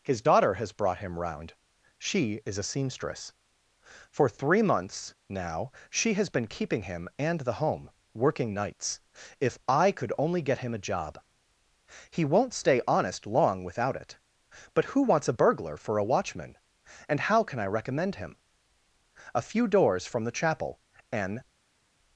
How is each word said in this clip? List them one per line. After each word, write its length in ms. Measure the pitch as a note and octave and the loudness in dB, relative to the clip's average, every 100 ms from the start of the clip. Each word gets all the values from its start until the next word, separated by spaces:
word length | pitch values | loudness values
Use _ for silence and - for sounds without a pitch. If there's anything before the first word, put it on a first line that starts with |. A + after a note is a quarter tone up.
His 200 | - A#2 | 0 2
daughter 320 | D3+ G3+ D3+ | 6 6 6
has 180 | F#2+ G#2 | 0 -6
brought 280 | - G2 F2+ | 0 0 0
him 200 | G2 E2+ | -6 -4
round. 360 | E2+ D2+ E2+ _ _ _ _ _ | -4 -6 -14 _ _ _ _ _
She 420 | - G3+ A#2 G#2+ | -2 0 0 -2
is 120 | - G2 | -6 -6
a 60 | |
seamstress. 720 | G2 C#3+ C3+ - D2 - - _ _ _ _ _ - - - | -4 -4 -4 -4 -8 -8 -14 _ _ _ _ _ -20 -20 -12
For 160 | - C#3 | 2 2
three 340 | - C#3 G3 | 2 2 4
months, 500 | G3+ G#2 F#2 - - _ _ | 4 2 -2 -12 -14 _ _
now, 460 | F#2+ F2 D#2+ B2 - - | -6 -4 -6 -8 -12 -8
she 220 | - A3+ | -2 0
has 160 | G3 F#3 | 0 0
been 180 | C#3 A2+ | -2 -4
keeping 360 | - G#3+ C3 | -6 -4 -4
him 260 | F2+ F2 F2 - | -4 -8 -8 -4
and 220 | D3+ E3+ | -2 -2
the 180 | B2 G#2+ | -4 -2
home, 320 | D3+ E2+ C#2+ _ _ | -2 -2 -8 _ _
working 400 | A2 C3+ D3+ A#2+ | 0 0 2 -4
nights. 480 | G2+ G2+ - - - _ - - - | -2 -6 -6 -10 -10 _ -20 -20 -2
If 180 | B2 - - | -2 0 0
I 240 | C#3 F#3+ | 4 4
could 220 | F#3+ A2+ - | 2 -4 -2
only 240 | D3+ F3+ | 0 0
get 180 | C3+ B2 | 0 -2
him 140 | B2 | -2
a 120 | A2+ | -6
job! 340 | G2+ F#2 D2+ - _ _ _ _ _ _ _ - - | -4 -4 -4 -12 _ _ _ _ _ _ _ -20 -8
He 120 | - | -2
won't 300 | D3 F3+ B3+ | 2 4 2
stay 280 | - E3 B2+ - | 0 4 4 4
honest 400 | E3 G#2 - G#2+ | 2 2 -4 -2
long 380 | A#2+ C#3+ F#2 | 2 2 2
without 320 | F2+ - B2+ - | -6 -4 -2 -4
it; 220 | - - _ _ _ - - | -12 -20 _ _ _ -20 -2
but 120 | - | 0
who 180 | - C#4 | 2 0
wants 240 | C4 D#3+ - | 4 2 2
a 60 | |
burglar 460 | A#2+ F3+ C3+ E2 D2+ | 4 4 4 -6 -8
for 200 | - G#2 | -2 0
a 80 | |
watchman? 540 | G#2 D#3 - F#2 C2 - _ _ - - - | 2 0 0 -10 -14 -18 _ _ -20 -20 -4
And 100 | D3 | -2
how 240 | - A3 | 4 2
can 160 | G#3+ B2 | 2 -2
I 60 | |
recommend 520 | G2 A2 A#2+ C#3 F#3+ - | -2 -2 -2 -4 -4 -6
him?" 200 | E2 - _ _ _ _ _ _ _ - - | -12 -14 _ _ _ _ _ _ _ -20 -4
A 80 | - | -4
few 260 | - G#3+ A#3+ | -2 -2 4
doors 380 | G3 C3+ F#2 | 6 6 2
from 200 | - A#2+ | -2 -4
the 120 | A2+ - | -4 -2
chapel 420 | D#3+ D#3 C#2 - _ - _ | -2 0 -6 -8 _ -20 _
an 320 | A2+ F#2+ A2 - _ _ _ _ _ _ | -4 -2 -6 -10 _ _ _ _ _ _